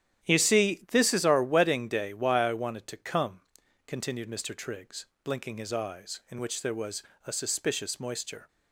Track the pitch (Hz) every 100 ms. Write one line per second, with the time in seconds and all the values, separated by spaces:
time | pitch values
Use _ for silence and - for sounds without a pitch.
0 | _ _ - 160 - 214 202 180 - 247
1 | 247 196 170 143 131 160 165 135 117 113
2 | 101 101 131 123 117 113 120 110 - -
3 | - 170 123 92 _ - _ _ - 131
4 | 139 120 113 110 - 107 - 101 92 -
5 | - _ - 135 - 110 107 117 107 90
6 | 101 - _ 123 120 - 127 113 104 104
7 | - _ - - 131 - 160 139 98 -
8 | 123 120 - 104 - _ _